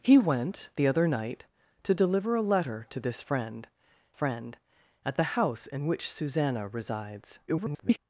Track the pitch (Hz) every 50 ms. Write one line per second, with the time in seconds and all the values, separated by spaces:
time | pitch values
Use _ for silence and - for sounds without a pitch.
0 | - - 269 277 214 165 139 123 120 180 202 - - - _ - 143 135 135 160
1 | 170 165 143 110 110 113 - - - _ _ _ _ _ _ _ _ - 190 170
2 | 190 180 185 196 190 226 233 233 214 202 202 185 170 135 110 110 110 _ - 131
3 | 110 123 117 - - - 143 131 113 110 117 113 113 - _ _ _ _ _ _
4 | _ _ _ - 151 139 120 117 120 120 117 _ _ _ _ _ _ _ _ _
5 | _ 135 139 - 160 - - 240 214 147 117 - - - - 143 143 160 170 -
6 | - - - - 156 143 131 156 147 139 127 110 104 101 107 117 107 - 113 107
7 | 107 104 104 107 - - - - _ - 160 165 202 214 143 - - - 226 -
8 | _